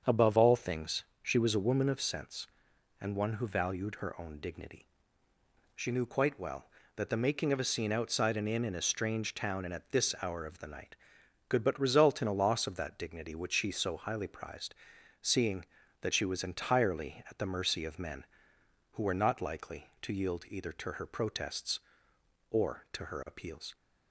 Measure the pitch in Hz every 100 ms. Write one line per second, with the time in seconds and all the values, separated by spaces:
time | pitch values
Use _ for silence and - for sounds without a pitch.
0 | - 113 110 107 120 120 - 80 78 -
1 | - _ - 120 113 104 104 135 135 131
2 | - 78 - - - _ _ _ _ _
3 | 101 101 104 110 117 92 90 92 104 -
4 | 98 - 82 76 87 80 78 - _ _
5 | _ _ _ _ _ _ _ - - 123
6 | 120 - 143 - 82 67 - - _ -
7 | 104 113 123 147 151 139 127 - 107 110
8 | 113 - 113 107 104 117 117 90 - -
9 | 110 110 104 - 107 95 90 85 _ 123
10 | - - 92 85 78 85 78 73 - -
11 | - - _ _ _ 127 113 - 135 135
12 | 156 - 113 101 101 117 - 90 76 -
13 | 82 82 80 80 87 - 101 - 95 80
14 | - 110 95 - - - - - - -
15 | - _ - 131 113 95 - _ _ _
16 | 92 - 98 92 92 - - 127 110 80
17 | 71 - - - 98 92 92 - 80 80
18 | 85 69 - _ _ _ _ _ _ -
19 | 104 92 110 135 80 82 - 82 - _
20 | - 98 95 87 - 98 87 - - -
21 | - - 110 - 71 - - - _ _
22 | _ _ _ _ _ 113 90 - - -
23 | 98 73 - - 85 76 - - _ _
24 | _